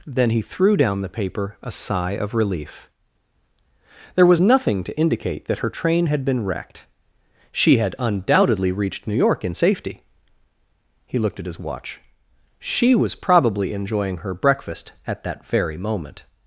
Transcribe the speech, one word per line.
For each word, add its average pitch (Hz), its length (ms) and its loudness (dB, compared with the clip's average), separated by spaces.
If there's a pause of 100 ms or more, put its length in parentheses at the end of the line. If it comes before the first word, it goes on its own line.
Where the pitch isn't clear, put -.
Then 123 260 0
he 113 100 2
threw 196 360 2
down 101 240 0
the 95 80 -6
paper 101 520 -6
a 117 100 -8
sigh 92 420 -4
of 107 200 -6
relief. 98 560 -4 (1300)
There 180 100 8
was 175 160 6
nothing 180 460 2
to - 120 -8
indicate 123 500 -2
that 101 120 -2
her 117 100 -2
train 170 380 0
had 143 180 -2
been 127 220 0
wrecked. - 400 -6 (640)
She 139 260 4
had 104 200 -2
undoubtedly 107 760 2
reached 98 360 -4
New 104 80 -2
York 180 280 0
in 87 100 -4
safety. 175 500 -2 (1000)
He - 120 -4
looked 107 220 -2
at 85 60 -8
his 85 140 -10
watch. 73 400 -10 (600)
She - 360 2
was 117 200 2
probably 107 580 2
enjoying 98 440 -2
her 92 160 -6
breakfast - 580 -2 (140)
at - 180 -8
that 85 220 -8
very 85 320 -2
moment. 92 460 -6 (240)